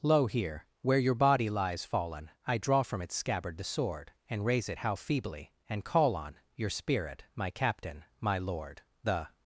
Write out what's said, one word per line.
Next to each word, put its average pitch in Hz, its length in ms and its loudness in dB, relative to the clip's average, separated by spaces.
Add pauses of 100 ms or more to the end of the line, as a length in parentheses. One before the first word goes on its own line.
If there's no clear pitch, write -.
Lo 147 220 6
here, 90 400 -2 (160)
where 131 160 4
your 127 160 4
body 131 340 4
lies 95 380 -2
fallen, 82 460 -4 (160)
I 123 100 0
draw 135 240 2
from 104 220 -4
its 87 120 -8
scabbard 87 440 -4
the 90 80 -8
sword 90 480 -4 (160)
And 104 160 -2
raise 123 240 2
it 87 100 -6
how 107 160 -2
feebly! 95 580 -4 (160)
and 107 160 -4
call 143 320 4
on 73 200 -8 (180)
Your 107 160 -2
spirit, 87 540 -2 (100)
my 95 160 -2
captain, 90 540 -4 (160)
my 101 180 0
lord. 85 440 -6 (220)
The 87 260 0 (200)